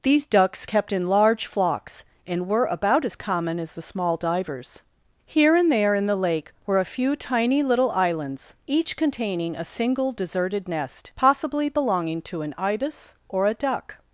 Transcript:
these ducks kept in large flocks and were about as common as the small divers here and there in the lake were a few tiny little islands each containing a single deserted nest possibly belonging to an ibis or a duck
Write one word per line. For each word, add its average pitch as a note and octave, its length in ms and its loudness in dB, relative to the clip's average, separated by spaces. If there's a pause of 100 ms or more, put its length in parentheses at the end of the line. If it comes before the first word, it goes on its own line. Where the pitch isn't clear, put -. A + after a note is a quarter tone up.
these C#4+ 220 4
ducks F#3+ 400 2
kept G#3 300 0
in F3+ 160 -2
large G#3+ 360 4
flocks - 600 -2 (200)
and F3+ 220 -4
were A3+ 200 0
about G#3+ 360 0
as A#3 140 -6
common E3+ 420 -2
as D#3+ 140 -8
the E3 80 -10
small F3 340 -2
divers E3 680 -4 (440)
here D#4 300 4
and F4 140 4
there G#3 240 4
in G3+ 120 0
the G3+ 100 0
lake E3+ 380 -2 (120)
were F#3+ 140 2
a - 140 -2
few C4+ 240 0
tiny B3 440 0
little B3+ 300 2
islands D#3+ 640 -2 (100)
each D#4 300 -2
containing G3 600 -2
a E3 80 -6
single B3+ 480 -2
deserted F#3 560 -4
nest D3+ 460 -6
possibly D4 520 2
belonging F3+ 540 0
to D#3+ 200 -6
an D3 160 -6
ibis G#3+ 580 -4 (120)
or F#3+ 180 0
a G#3+ 80 2
duck - 440 -4 (160)